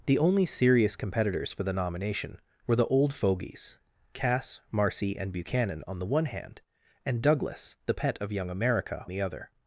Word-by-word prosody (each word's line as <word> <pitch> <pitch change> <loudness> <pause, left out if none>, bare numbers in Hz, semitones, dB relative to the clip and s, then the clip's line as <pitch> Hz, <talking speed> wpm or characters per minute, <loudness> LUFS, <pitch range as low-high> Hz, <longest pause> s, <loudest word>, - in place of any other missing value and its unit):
The 135 -1 +5
only 185 +5 +5
serious 125 - +5
competitors 105 +1 -1
for - - -4
the 95 0 -1
nomination 95 +2 -3 0.3
were 120 - +4
the 120 0 +4
"old 140 +1 +4
fogies" 95 -8 -2 0.4
Cass, 125 0 -1
Marcy, 100 -1 0
and 95 -1 -5
Buchanan 90 -1 -2
on 95 -1 -7
the 90 - -4
one 155 - +2
hand, - - -9 0.4
and 120 -3 -1
Douglas, 150 +2 +1
the - - +2
pet - - -1
of 105 +1 -4
"Young 95 -3 -3
America," 115 +5 -1
the 95 +2 -5
other. 95 -2 -5
105 Hz, 175 wpm, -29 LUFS, 95-125 Hz, 0.4 s, The